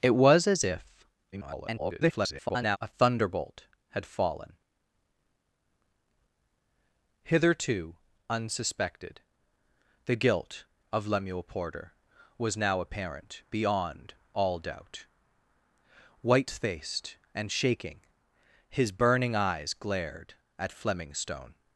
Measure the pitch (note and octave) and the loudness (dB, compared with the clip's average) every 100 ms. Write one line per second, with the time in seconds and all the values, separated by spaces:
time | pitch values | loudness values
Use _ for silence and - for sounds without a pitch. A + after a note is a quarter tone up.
0 | B2+ B2 C3 E3 F#3 F#3+ F#2+ E2 - _ | 6 8 8 8 6 2 0 -2 -10 _
1 | _ _ _ G2 - - - A2+ - A2+ | _ _ _ -12 -10 -10 -8 -4 -4 2
2 | E3 A#2 G2 - - A2 A2 G2+ A2 - | 2 2 -2 -2 -2 0 2 0 -4 4
3 | B2 B2 G2+ F2+ C#2+ - - _ _ G2+ | 4 4 2 0 -6 -12 -20 _ _ -8
4 | - - F2+ D#2 - - _ _ _ _ | -6 -2 -2 -2 -12 -18 _ _ _ _
5 | _ _ _ _ _ _ _ _ _ _ | _ _ _ _ _ _ _ _ _ _
6 | _ _ _ _ _ _ _ _ _ _ | _ _ _ _ _ _ _ _ _ _
7 | _ _ - E3 E3+ E3 - G#2 E2 E2+ | _ _ 0 4 4 4 0 -2 -4 -14
8 | _ _ - A2+ A2+ - A2 - F2+ - | _ _ -6 -4 -4 -4 -6 -2 -4 -4
9 | - - _ _ _ _ _ _ _ _ | -16 -16 _ _ _ _ _ _ _ _
10 | - A#2+ B2 F#2+ - - - _ _ A2 | -4 2 2 2 -2 -18 -20 _ _ -4
11 | G#2 G#2 F#2+ F#2 - G2 E2+ E2 - _ | 0 -2 -2 -8 -6 -6 -6 -8 -16 _
12 | _ _ - - A2+ G#2+ G#2 F#2+ E2+ G2+ | _ _ -20 -4 -4 0 0 0 -2 -6
13 | F#2 C#2+ - - _ A2 G#2 G2+ F2 C#2 | -8 -8 -14 -20 _ -2 0 0 -2 -8
14 | - - _ G#2 F#2+ F2 F2 - - - | -20 -20 _ 0 0 0 -6 -10 -14 -20
15 | - _ _ _ _ _ _ _ _ - | -20 _ _ _ _ _ _ _ _ -20
16 | - _ A2 B2+ C3 - A2 E2 - - | -20 _ 4 4 4 -4 -4 -4 -8 -10
17 | - - _ G#2 G#2+ - C3 A#2+ E2 - | -10 -20 _ -8 -6 0 0 0 -4 -14
18 | _ _ _ _ _ _ _ - A#2 F#2+ | _ _ _ _ _ _ _ 0 0 2
19 | A#2+ B2+ B2 G#2+ G2 E2 C#2+ - G#2 F#2+ | 4 4 2 0 0 -2 -6 -8 -4 -4
20 | D#2+ E2 - - _ - F#2 - A2 F#2 | -4 -10 -18 -20 _ -8 -8 -4 -4 -4
21 | D#2 C#2+ - C#2+ B1+ - _ | -6 -8 -8 -10 -12 -20 _